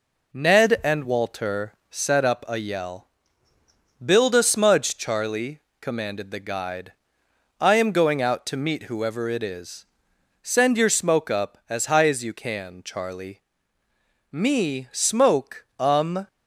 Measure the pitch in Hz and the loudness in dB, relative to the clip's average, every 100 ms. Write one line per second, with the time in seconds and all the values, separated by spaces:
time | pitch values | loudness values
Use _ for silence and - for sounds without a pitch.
0 | _ _ _ 131 156 202 226 226 143 151 | _ _ _ -2 4 6 6 2 0 -2
1 | 127 123 117 - 107 101 104 _ _ - | -2 -2 -2 -4 -4 -4 -6 _ _ -8
2 | - 143 131 120 - 113 104 98 90 92 | 0 2 2 -2 -4 -6 -6 -6 -8 -12
3 | _ _ _ _ _ _ _ _ _ _ | _ _ _ _ _ _ _ _ _ _
4 | 123 202 254 240 226 214 214 175 - - | 2 4 6 4 2 2 4 4 2 -8
5 | - 110 110 107 120 151 _ _ - 117 | -4 -4 -2 -4 -6 -10 _ _ -8 -6
6 | 104 101 98 104 101 98 92 92 92 _ | -6 -8 -10 -12 -8 -8 -6 -10 -14 _
7 | _ _ _ _ _ _ 175 220 226 175 | _ _ _ _ _ _ 2 4 2 2
8 | 160 147 123 123 - 135 151 151 - 113 | 2 2 0 -2 -4 -6 -4 -4 -6 -4
9 | 110 113 117 117 107 90 87 - _ _ | -4 -4 -6 -4 -6 -8 -14 -18 _ _
10 | _ _ _ _ - - 254 226 220 - | _ _ _ _ -2 2 4 4 2 2
11 | 170 160 - 104 101 _ _ 117 - 156 | 2 2 2 -4 -4 _ _ -6 2 4
12 | 156 131 117 104 123 104 92 92 - 101 | 4 2 -6 -8 -6 -6 -8 -14 -12 -8
13 | 92 92 95 98 _ _ _ _ _ _ | -8 -8 -12 -14 _ _ _ _ _ _
14 | _ _ _ 143 240 277 165 131 127 - | _ _ _ -4 0 0 -2 -4 -8 -4
15 | - 220 269 143 - - _ - 135 143 | -2 4 4 4 -2 -20 _ -2 2 2
16 | 165 180 196 _ | 0 -4 -8 _